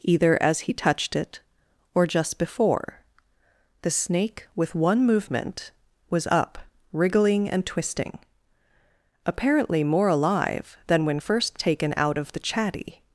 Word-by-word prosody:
Either 170 -2 +4
as 155 +1 +3
he - - -3
touched - - 0
it, - - -5 0.5
or 180 0 +4
just 160 -1 -1
before, 190 +6 -1 0.8
the 170 - -1
snake 190 +7 -1
with 165 -1 -2
one 180 +10 +3
movement 215 -4 -1 0.4
was 170 -2 -1
up, 170 -2 +2 0.3
wriggling 205 +4 +3
and 185 -2 -2
twisting, 170 - -4 1.1
apparently 260 - +1
more 165 +7 +3
alive 165 +3 0
than 165 -2 +3
when 150 -1 0
first 215 +10 0
taken 155 -3 0
out 150 0 +1
of 145 -1 -6
the - - -6
chatty. 220 -4 -4
175 Hz, 130 wpm, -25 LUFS, 160-205 Hz, 1.1 s, Either